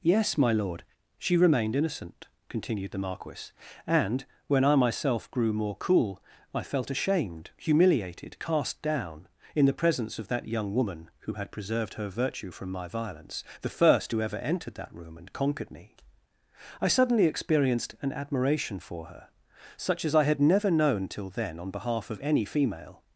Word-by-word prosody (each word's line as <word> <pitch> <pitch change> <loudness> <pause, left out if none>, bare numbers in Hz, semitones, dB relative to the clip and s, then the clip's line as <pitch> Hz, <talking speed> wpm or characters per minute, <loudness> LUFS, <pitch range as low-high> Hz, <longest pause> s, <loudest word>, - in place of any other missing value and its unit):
"Yes, 205 +4 +3
my 130 -5 +5
lord, 100 -6 -1 0.3
she 180 -1 +2
remained 140 -11 +4
innocent," 145 - -3 0.2
continued 100 -3 -4
the - - -7
Marquis; 95 -1 -7 0.3
"and, 125 +6 +1 0.2
when 135 -2 +4
I 145 - +6
myself 125 -2 +2
grew 115 -4 0
more 105 -1 -2
cool, 110 - +2 0.3
I - - -1
felt 135 -2 -3
ashamed, 135 - -1
humiliated, 150 - +2
cast 155 -3 -2
down, 100 - -3 0.3
in 145 -2 +5
the 135 - +1
presence 155 -10 0
of 110 - -7
that 120 +1 -3
young 110 -3 -3
woman 95 -10 -2
who - - -6
had 100 -1 -7
preserved 110 +1 -4
her 105 -2 -5
virtue 110 -2 -3
from 95 +1 -9
my 90 -2 -6
violence, 95 -7 -7 0.2
the - - -4
first - - +4
who 110 - 0
ever 110 - -2
entered 135 - -3
that - - -10
room 80 -1 -14
and 85 +3 -17
conquered 140 +1 -2
me! - - -18 0.8
I - - +1
suddenly 245 -6 +5
experienced 140 -6 +1
an 135 -1 -1
admiration 140 - -1
for 80 0 -10
her, - - -17 0.5
such - - -1
as 155 0 -1
I 155 -1 +7
had 150 -1 +2
never 195 +7 +5
known 145 - +3
till 95 -2 -7
then 95 -5 -5
on 95 +2 -7
behalf 115 -3 -4
of 110 - -6
any 145 -6 +2
female! 135 -2 -2
120 Hz, 175 wpm, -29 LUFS, 100-150 Hz, 0.8 s, I